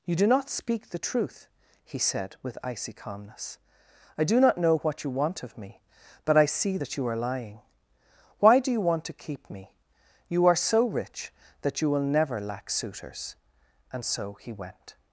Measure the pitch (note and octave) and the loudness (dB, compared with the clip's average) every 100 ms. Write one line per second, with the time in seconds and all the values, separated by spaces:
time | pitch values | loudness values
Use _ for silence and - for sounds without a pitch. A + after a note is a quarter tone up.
0 | - E3+ G#3 C4 C#4 - - A3+ - - | -2 2 4 4 0 -8 -4 -4 -4 -8
1 | - B3+ D#3+ - - _ _ _ _ B2+ | -4 -2 -2 -6 -20 _ _ _ _ -4
2 | - A#2+ F#2+ - C3 - B2+ A#2+ - - | -4 -2 -6 -8 -10 -8 -8 -8 -10 -12
3 | A#2 G#2 G#2 - - - _ _ _ _ | -12 -12 -14 -14 -14 -14 _ _ _ _
4 | _ - D#3+ A#3 C4 F3 E3+ D#3+ D#3 C#3+ | _ -4 2 4 4 4 2 4 0 -4
5 | C#3+ B2+ D3+ F#3 A#2+ - G2 - _ _ | -6 -2 -2 -4 -12 -12 -14 -16 _ _
6 | - - - D3+ D3+ - G3+ F#3 C3+ - | -20 -8 4 4 4 2 -2 -2 -4 -4
7 | B2 A2+ B2 C3 A2 G#2+ _ _ _ _ | -2 -2 -2 -4 -8 -14 _ _ _ _
8 | _ _ _ _ G#3 B3+ B3+ A#3 F3 E3 | _ _ _ _ 8 8 4 0 2 0
9 | - - - C#3+ _ G2 F#2+ _ _ _ | -4 -10 -10 -10 _ -14 -14 _ _ _
10 | _ _ _ F3 F3 F3 - A3+ A#3+ C#3+ | _ _ _ 6 6 6 2 2 2 0
11 | F#2+ - - _ - _ C#3+ - D3+ C#3+ | -6 -10 -16 _ -20 _ -4 0 0 2
12 | C#3 D3+ D3+ A#2 G2+ G2 - - A2 F#2 | 2 2 2 -2 -4 -8 -8 -6 -6 -10
13 | C2+ - - - _ _ _ _ _ B2+ | -14 -12 -14 -16 _ _ _ _ _ -10
14 | - - G2+ G2+ - G#2 F#2 - - _ | -6 -6 -6 -10 -12 -10 -12 -14 -20 _
15 | _ | _